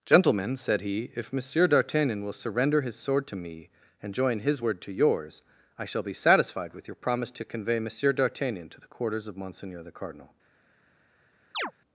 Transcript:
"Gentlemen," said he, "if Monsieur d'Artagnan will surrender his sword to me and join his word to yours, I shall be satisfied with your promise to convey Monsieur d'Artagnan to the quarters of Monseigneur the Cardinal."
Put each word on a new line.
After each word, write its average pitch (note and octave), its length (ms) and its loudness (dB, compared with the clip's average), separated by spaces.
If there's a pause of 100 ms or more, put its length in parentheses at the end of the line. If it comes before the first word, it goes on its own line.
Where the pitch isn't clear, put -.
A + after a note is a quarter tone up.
"Gentlemen," C3 540 6
said G#2 240 0
he, G2+ 340 -4
"if A#2+ 160 -6
Monsieur D#3 360 2
d'Artagnan C3+ 560 2
will G2+ 100 -6
surrender C3+ 480 0
his B2+ 140 -6
sword C#3 320 -2
to - 80 -8
me E2 340 -8 (320)
and G#2 140 -8
join B2 240 2
his C3+ 200 0
word A2+ 260 -2
to G2+ 100 -10
yours, F#2+ 500 0 (340)
I A#2 80 -6
shall G#2+ 180 -4
be G2 100 -4
satisfied G#2+ 600 2
with - 140 -14
your G#2 80 -10
promise B2 380 -2
to - 120 -8
convey A2+ 360 -2
Monsieur B2 320 0
d'Artagnan B2 560 -2
to - 120 -20
the - 60 -20
quarters A2 400 -4
of G2 80 -10
Monseigneur F#2 480 -10
the E2+ 80 -12
Cardinal." D2 420 -12 (1600)